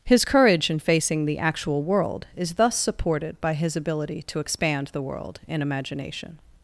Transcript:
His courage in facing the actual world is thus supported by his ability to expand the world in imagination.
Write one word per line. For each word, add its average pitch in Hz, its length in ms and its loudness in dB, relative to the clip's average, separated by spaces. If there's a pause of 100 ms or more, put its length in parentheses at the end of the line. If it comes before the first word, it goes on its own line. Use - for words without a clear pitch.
His 247 200 6
courage 214 460 6
in 156 100 0
facing 156 460 2
the 151 120 -2
actual 151 460 -2
world 190 420 0 (100)
is 170 180 -6
thus 233 240 4
supported 160 640 -2
by 160 120 0
his 156 220 -2
ability 151 480 -4
to - 160 -6
expand 147 520 -2
the 143 100 -4
world - 460 -8
in 156 140 -2
imagination. 143 760 -6 (260)